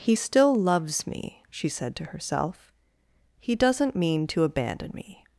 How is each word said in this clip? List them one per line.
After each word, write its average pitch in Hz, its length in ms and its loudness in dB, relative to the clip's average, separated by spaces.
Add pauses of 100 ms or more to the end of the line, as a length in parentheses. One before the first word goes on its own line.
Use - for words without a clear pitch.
"He 226 120 4
still 269 420 4
loves 175 500 0
me," - 440 -10
she - 180 -6
said 127 280 -6
to 160 100 -10
herself, 151 640 -6 (680)
"he - 160 -2
doesn't 254 420 2
mean 160 320 2
to 165 160 0
abandon 117 500 -4
me. - 320 -18 (120)